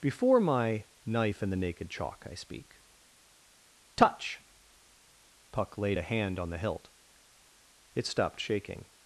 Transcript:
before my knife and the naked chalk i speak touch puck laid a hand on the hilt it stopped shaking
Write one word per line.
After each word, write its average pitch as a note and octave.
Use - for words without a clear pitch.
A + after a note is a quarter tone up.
before B3
my A#2+
knife A2
and G2
the F#2+
naked F2+
chalk -
i -
speak -
touch -
puck -
laid G2+
a F2
hand G2
on E2+
the E2+
hilt F#2
it B2
stopped -
shaking F#2+